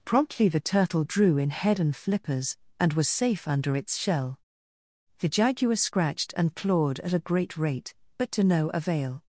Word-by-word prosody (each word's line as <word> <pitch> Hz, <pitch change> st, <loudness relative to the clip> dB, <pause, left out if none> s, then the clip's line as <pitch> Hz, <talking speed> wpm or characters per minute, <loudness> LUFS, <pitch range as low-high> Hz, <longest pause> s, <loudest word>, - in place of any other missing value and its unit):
Promptly 250 Hz, -5 st, +3 dB
the 160 Hz, -2 st, 0 dB
turtle 180 Hz, -1 st, +1 dB
drew 175 Hz, 0 st, +3 dB
in 140 Hz, 0 st, 0 dB
head 200 Hz, +6 st, 0 dB
and 150 Hz, -4 st, +1 dB
flippers, 145 Hz, -10 st, -3 dB, 0.2 s
and 170 Hz, -4 st, +3 dB
was 155 Hz, -3 st, +2 dB
safe 230 Hz, -, 0 dB
under 140 Hz, -1 st, 0 dB
its 140 Hz, -, -2 dB
shell. 135 Hz, -9 st, -2 dB, 0.8 s
The 175 Hz, -, 0 dB
jaguar 235 Hz, -, +2 dB
scratched 180 Hz, -7 st, 0 dB
and 165 Hz, -3 st, 0 dB
clawed 160 Hz, -9 st, 0 dB
at 180 Hz, 0 st, -4 dB
a 175 Hz, -, +2 dB
great 175 Hz, 0 st, -2 dB
rate, 150 Hz, -5 st, -3 dB, 0.2 s
but 250 Hz, -1 st, -3 dB
to 205 Hz, -, +1 dB
no 165 Hz, -4 st, +3 dB
avail. 155 Hz, -5 st, -3 dB
170 Hz, 175 wpm, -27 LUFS, 145-200 Hz, 0.8 s, Promptly